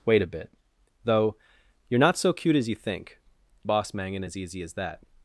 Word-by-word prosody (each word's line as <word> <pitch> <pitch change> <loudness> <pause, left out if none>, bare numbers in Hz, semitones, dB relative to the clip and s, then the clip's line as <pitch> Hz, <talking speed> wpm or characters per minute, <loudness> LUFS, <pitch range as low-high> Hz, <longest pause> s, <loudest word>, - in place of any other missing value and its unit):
Wait 110 -2 +7
a 95 - -1
bit, - - -11 0.5
though: 110 -2 +3 0.5
you're 120 - +3
not 155 +6 +7
so 185 -2 +4
cute 165 -2 +2
as 130 -6 +3
you 110 - -1
think. 110 - -8 0.5
Boss 105 -2 +1
Mangan 95 -1 -5
as 90 0 -9
easy 95 -1 -8
as 85 - -10
that. - - -7
105 Hz, 195 wpm, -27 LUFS, 95-120 Hz, 0.5 s, Wait